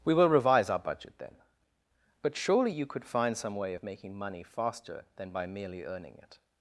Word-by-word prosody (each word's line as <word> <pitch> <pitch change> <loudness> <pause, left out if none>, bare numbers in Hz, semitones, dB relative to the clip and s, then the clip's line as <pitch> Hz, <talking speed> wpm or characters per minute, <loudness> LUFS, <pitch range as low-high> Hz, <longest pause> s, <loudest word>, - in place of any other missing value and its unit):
We 160 - +4
will 175 +1 +8
revise 130 -4 +6
our - - +1
budget - - -7
then. - - -14 0.9
But - - -1
surely 250 -3 +4
you 150 -8 -4
could 135 -2 -8
find 120 -2 0
some 110 -3 -5
way 95 -2 -4
of 90 - -10
making 95 0 -11
money 100 -3 -8
faster 115 +4 -6
than 95 -1 -10
by 90 -1 -4
merely 95 -2 -9
earning 90 -2 -10
it - - -24
105 Hz, 200 wpm, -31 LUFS, 95-130 Hz, 0.9 s, will